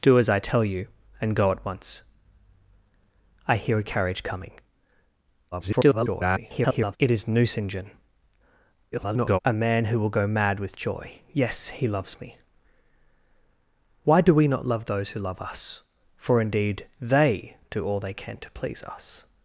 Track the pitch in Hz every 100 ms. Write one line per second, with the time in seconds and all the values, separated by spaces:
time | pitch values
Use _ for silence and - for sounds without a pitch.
0 | 139 123 110 101 - 123 107 92 - _
1 | _ - 110 104 98 92 101 95 - -
2 | - _ _ _ _ _ _ _ _ _
3 | _ _ _ _ - 113 - 110 104 110
4 | 92 92 - 92 92 - _ _ _ _
5 | _ _ _ _ _ 87 95 113 139 110
6 | - 87 92 95 - - 135 123 104 -
7 | 131 113 110 113 120 - 101 95 101 -
8 | _ _ _ _ _ _ _ _ _ -
9 | 101 123 113 95 - 110 113 117 110 117
10 | 107 104 101 110 104 101 98 - 113 -
11 | - - _ 143 117 - - - 120 101
12 | - - - - _ _ _ _ _ _
13 | _ _ _ _ _ _ _ _ _ _
14 | - 165 180 151 147 135 127 117 113 101
15 | 101 110 95 90 92 - - - _ _
16 | _ _ - 120 110 104 104 95 - _
17 | 117 135 151 92 - - _ 110 90 101
18 | 98 98 - 107 - - - - - -
19 | - - - _